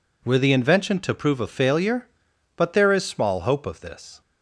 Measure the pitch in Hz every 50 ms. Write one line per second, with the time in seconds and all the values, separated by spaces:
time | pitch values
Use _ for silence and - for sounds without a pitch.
0 | _ _ _ _ _ 120 127 131 135 135 139 131 117 135 170 196 202 - 101 90
1 | - - 113 - - 147 143 123 107 - - - 135 131 139 160 185 208 240 247
2 | - _ _ _ _ _ _ _ _ _ _ - 170 170 - 208 202 196 196 190
3 | 185 - - - 117 104 95 90 85 117 143 139 - 95 82 - - 85 - -
4 | - - - - _ _ _ _